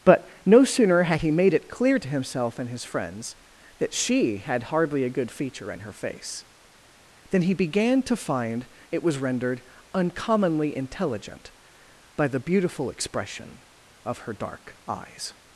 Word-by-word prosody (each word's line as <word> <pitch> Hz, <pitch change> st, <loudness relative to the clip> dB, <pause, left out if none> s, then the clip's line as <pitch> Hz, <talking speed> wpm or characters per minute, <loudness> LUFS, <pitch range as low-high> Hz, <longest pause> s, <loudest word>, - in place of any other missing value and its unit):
But 180 Hz, -1 st, +8 dB, 0.2 s
no 230 Hz, +7 st, +11 dB
sooner 225 Hz, -9 st, +5 dB
had 170 Hz, -3 st, +1 dB
he 160 Hz, -2 st, +1 dB
made 180 Hz, +5 st, +5 dB
it -, -, +1 dB
clear 260 Hz, +2 st, +3 dB
to 130 Hz, -, -10 dB
himself 130 Hz, -4 st, -3 dB
and 125 Hz, -2 st, -6 dB
his 120 Hz, -1 st, -8 dB
friends 105 Hz, +5 st, -7 dB, 0.4 s
that 465 Hz, -, -2 dB
she 245 Hz, -, +2 dB
had 120 Hz, +5 st, -3 dB
hardly 150 Hz, +1 st, 0 dB
a 125 Hz, -, -1 dB
good 125 Hz, -2 st, -3 dB
feature 140 Hz, -4 st, -7 dB
in -, -, -11 dB
her -, -, -13 dB
face, -, -, -9 dB, 0.8 s
than 190 Hz, -2 st, +3 dB
he 190 Hz, +3 st, +2 dB
began 205 Hz, +9 st, +3 dB
to 245 Hz, -, 0 dB
find 120 Hz, -, -4 dB, 0.2 s
it 165 Hz, -, -3 dB
was 165 Hz, -5 st, +1 dB
rendered 125 Hz, -1 st, -2 dB, 0.3 s
uncommonly 175 Hz, -4 st, +1 dB
intelligent 130 Hz, -1 st, -6 dB, 0.6 s
by 150 Hz, -, +2 dB
the 135 Hz, -1 st, -3 dB
beautiful 175 Hz, -, 0 dB
expression -, -, -7 dB, 0.5 s
of -, -, -6 dB
her -, -, -9 dB
dark -, -, -11 dB
eyes. -, -, -8 dB
155 Hz, 160 wpm, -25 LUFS, 125-190 Hz, 0.8 s, no